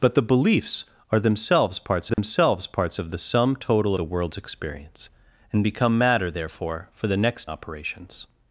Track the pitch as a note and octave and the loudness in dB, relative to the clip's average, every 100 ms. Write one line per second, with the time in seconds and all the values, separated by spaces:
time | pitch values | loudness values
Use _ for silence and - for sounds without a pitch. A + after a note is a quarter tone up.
0 | B2+ - A2+ B2+ F3+ F3 - - - _ | 4 2 4 4 4 2 0 -6 -6 _
1 | _ A2 A2 G#2 - E3+ G#2 F#2 - F2+ | _ 2 2 0 2 2 2 -2 -2 -2
2 | - A2+ G2+ - D#3+ F#2+ - - F2 - | 0 -2 0 2 2 2 -2 -2 -2 -4
3 | E2+ E2+ - A#2+ B2 C3 - A2 G#2 F#2 | -6 -4 0 2 2 0 2 2 2 0
4 | E2 F2 F2 - - - D#2+ C#2+ D2 - | 0 -2 -2 -4 -10 -8 -8 -8 -14 -14
5 | - _ _ _ _ G#2 G#2 - A#2+ A2+ | -16 _ _ _ _ 0 0 2 2 4
6 | B2 A#2 F2+ E2 D#2+ - E2 E2 - - | 4 2 0 -4 -8 -6 -6 -6 -10 -6
7 | G#2 G2 A2+ A#2+ - D#2 - D#2 D2+ - | -2 2 0 -2 -8 -8 -10 -10 -10 -12
8 | F2 - - _ _ | -14 -16 -18 _ _